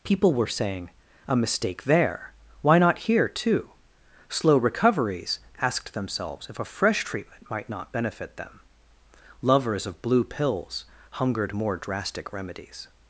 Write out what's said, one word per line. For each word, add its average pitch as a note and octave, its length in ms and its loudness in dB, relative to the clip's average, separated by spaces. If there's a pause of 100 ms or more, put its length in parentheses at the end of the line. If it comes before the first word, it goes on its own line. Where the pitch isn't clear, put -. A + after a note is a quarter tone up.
People F#3+ 300 4
were A#2+ 140 2
saying: F#2 420 -4 (380)
a C3+ 80 2
mistake A2+ 480 -2
there, C3+ 500 0 (280)
why D#3 180 6
not F3 200 4
here, G#3+ 280 2
too? - 440 -2 (580)
Slow D3+ 280 4
recoveries A#2+ 800 2 (200)
asked - 340 -4
themselves F#2 560 -6
if G#2+ 100 -12
a G#2+ 60 -4
fresh - 400 0
treatment - 460 -10
might G#2+ 180 -6
not G2+ 260 -8
benefit A2+ 440 -4
them; - 240 -14 (800)
lovers A#2+ 440 2
of F#2+ 160 -10
blue A#2+ 220 4
pills - 600 -4 (280)
hungered A2 420 -2
more G#2 240 -2
drastic F#2+ 560 -8
remedies. F#2 560 -12 (220)